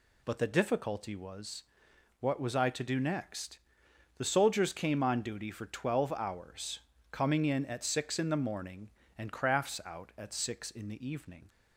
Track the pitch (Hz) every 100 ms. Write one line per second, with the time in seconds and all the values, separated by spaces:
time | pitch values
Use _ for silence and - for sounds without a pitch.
0 | _ _ - 117 113 147 202 - 113 104
1 | - 101 95 95 107 - - _ _ _
2 | _ _ 127 139 127 131 127 - 120 131
3 | 139 190 - - - - _ _ _ _
4 | _ _ - 185 214 214 180 - 160 147
5 | 131 120 110 104 107 101 110 - 123 123
6 | 139 - 104 90 87 - - - _ _
7 | _ - 135 156 151 135 139 120 - 151
8 | 147 - 160 151 123 104 92 92 104 _
9 | _ - 110 - 131 135 131 - 92 82
10 | 95 - 104 - - 117 - 117 104 -
11 | 127 151 - 87 87 _ _